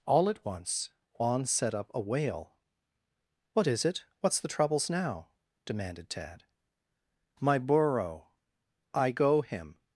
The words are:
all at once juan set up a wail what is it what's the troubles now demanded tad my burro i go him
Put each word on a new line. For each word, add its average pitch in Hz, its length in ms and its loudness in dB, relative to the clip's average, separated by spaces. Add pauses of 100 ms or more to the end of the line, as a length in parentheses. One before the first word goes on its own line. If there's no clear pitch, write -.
all 165 240 4
at 208 160 -6
once 90 460 -6 (220)
juan 123 320 0
set 117 280 0
up 104 200 -6
a 127 60 -2
wail 107 540 -4 (1000)
what 202 140 2
is 120 160 0
it - 220 -2 (160)
what's - 180 2
the - 80 -6
troubles 151 420 0
now 160 420 -4 (340)
demanded 90 440 -6
tad 85 360 -12 (920)
my 139 200 2
burro 127 680 2 (640)
i 131 180 2
go 147 300 4
him 82 400 -10 (140)